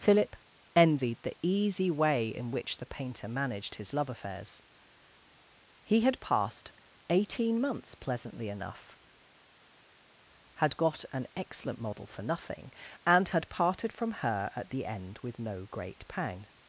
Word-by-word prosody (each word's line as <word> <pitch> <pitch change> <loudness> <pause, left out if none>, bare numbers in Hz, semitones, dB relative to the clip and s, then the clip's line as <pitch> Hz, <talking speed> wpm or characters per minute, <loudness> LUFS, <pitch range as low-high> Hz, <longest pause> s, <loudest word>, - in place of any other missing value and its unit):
Philip 210 0 +6 0.4
envied 145 -8 +6
the - - -5
easy 185 0 +3
way 145 -8 +2
in 120 -1 -5
which 130 - 0
the 125 - -10
painter 130 -3 -7
managed 120 -4 -2
his 105 +5 -1
love 145 -2 0
affairs. 100 -6 -3 1.2
He 220 +2 +4
had 260 +2 +3
passed - - 0 0.4
eighteen 230 +5 +3
months 275 -2 0
pleasantly 120 -3 -2
enough, 100 -1 -9 1.6
had 155 -3 +2
got 160 -1 +1
an 130 -2 -4
excellent 135 -9 -1
model 110 -3 -7
for - - -11
nothing, - - -5 0.3
and 180 +2 +8
had 165 -3 +1
parted 185 +5 +1
from 230 -1 -3
her 105 -4 0
at 120 - -7
the 130 0 -3
end 100 -1 -8
with 120 -2 -8
no 100 -5 -7
great - - -9
pang. 95 +3 -5
135 Hz, 140 wpm, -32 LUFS, 115-185 Hz, 1.6 s, and